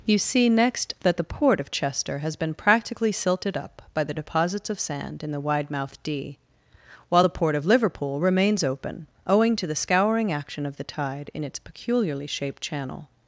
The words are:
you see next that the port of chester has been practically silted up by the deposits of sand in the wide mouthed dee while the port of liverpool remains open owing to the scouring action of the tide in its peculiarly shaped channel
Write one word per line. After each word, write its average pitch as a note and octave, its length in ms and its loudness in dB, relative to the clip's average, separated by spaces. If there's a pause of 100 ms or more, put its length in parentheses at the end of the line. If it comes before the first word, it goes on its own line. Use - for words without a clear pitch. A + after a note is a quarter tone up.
you G#3+ 140 4
see A#3+ 320 4
next A#3 520 2
that F3 160 2
the E3 60 -2
port A3 360 2
of C#3 100 -8
chester - 500 -4
has D3+ 160 -4
been D#3+ 200 -4
practically A3+ 560 2
silted F#3 440 -2
up - 280 -10 (100)
by D#3 100 0
the D3 120 -4
deposits E3+ 540 -2
of G#3 100 -4
sand C#3+ 440 -6
in D3+ 60 -6
the C#3+ 100 -4
wide D3 300 0
mouthed C#3 320 -6
dee C#3 360 -6 (720)
while F3 140 6
the F3+ 80 6
port D#3 260 0
of D3 100 -2
liverpool E3 560 2
remains F#3 420 2
open C3+ 440 -4 (200)
owing A3 300 4
to F#3 100 -4
the D3+ 80 -4
scouring G#3+ 560 2
action D3 340 -4
of C#3 120 -6
the D#3+ 60 -8
tide C#3 520 -6
in D3+ 80 -4
its C#3 160 -8
peculiarly E3 680 -2
shaped - 360 -6
channel D3 460 -6 (200)